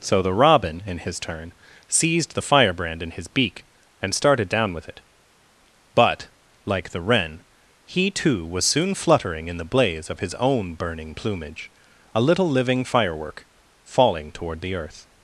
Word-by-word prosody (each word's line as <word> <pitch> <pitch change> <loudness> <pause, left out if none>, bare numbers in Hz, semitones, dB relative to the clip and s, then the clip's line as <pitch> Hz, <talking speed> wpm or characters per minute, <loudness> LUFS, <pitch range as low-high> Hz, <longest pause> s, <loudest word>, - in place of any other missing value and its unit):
So 95 - +1
the 95 0 -1
Robin 110 - +5
in 90 -2 -7
his 90 +2 -7
turn 80 0 -10 0.3
seized 165 -2 +3
the - - -3
firebrand 90 - +3
in 80 - -9
his 85 0 -12
beak 125 -5 -1 0.4
and 95 -1 -1
started 140 -10 +3
down 110 -2 0
with 80 - -12
it. - - -17 0.9
But, - - +4 0.4
like - - -3
the 90 - -7
Wren, 90 -7 +1 0.4
he 185 +2 0
too 135 - 0
was 90 +2 -2
soon 160 - +3
fluttering 95 - +1
in 85 0 -8
the 85 - -8
blaze 85 -5 0
of - - -9
his 100 -3 -5
own 120 -9 0
burning 80 -2 -8
plumage, 90 -9 -8 0.4
a 110 - +2
little 175 +6 +3
living 130 -2 +1
firework, 85 -12 -2 0.3
falling 75 -1 +1
toward 80 -1 -9
the 95 +1 -5
earth. 75 - -11
95 Hz, 165 wpm, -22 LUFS, 85-130 Hz, 0.9 s, Robin